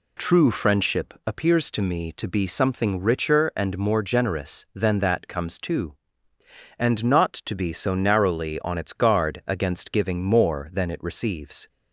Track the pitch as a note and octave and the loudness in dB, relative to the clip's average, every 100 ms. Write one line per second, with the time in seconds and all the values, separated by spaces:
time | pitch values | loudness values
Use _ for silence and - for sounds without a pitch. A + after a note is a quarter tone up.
0 | _ - - F3 C#3 - G#2+ G2+ - F2+ | _ -8 2 6 6 4 2 2 2 -2
1 | D#2+ - - - E3 E3+ - - G2 E2+ | -4 -8 -8 -2 0 2 0 -2 -2 -2
2 | E2 - G#2 G#2 F#2+ - C3 B2+ A2 F#2 | -6 -6 -2 0 0 0 0 0 -2 0
3 | G2 B2+ - D3+ D#3+ - G2 F2+ G2+ A2 | 0 0 2 2 2 -2 -4 0 0 0
4 | G2+ A#2+ A#2+ D#2+ C#2+ - - F#2+ G#2+ G#2 | 0 0 0 -2 -4 -8 -8 -2 0 2
5 | F#2 F2+ - F2 E2+ - - E3 D#2+ C#2+ | 0 -2 -4 -6 -6 -6 -4 -4 -4 -10
6 | _ _ _ _ _ - - - A#2+ A2 | _ _ _ _ _ -20 -20 -2 0 2
7 | A#2+ C#3+ F3 - - F#2+ F2 E2 G2 F#2 | 4 4 2 -4 -8 -4 -4 -2 -2 0
8 | G2 G#2+ G2 E2 D#2+ D#2 - F2 - - | 4 4 4 0 -4 -4 -4 -4 -6 0
9 | A#2 G2+ D#2 F2 - F#2+ F#2 F2+ - G#2+ | 2 4 0 -4 -6 -2 -2 -2 -2 -2
10 | F#2 F2+ F#2+ A2+ F#2+ D2 D2 F#2+ F2 D#2+ | 0 -2 2 4 4 0 -4 -2 -2 -4
11 | E2+ - A#2 E2 D2 - - _ _ | -6 -4 -4 -4 -8 -12 -12 _ _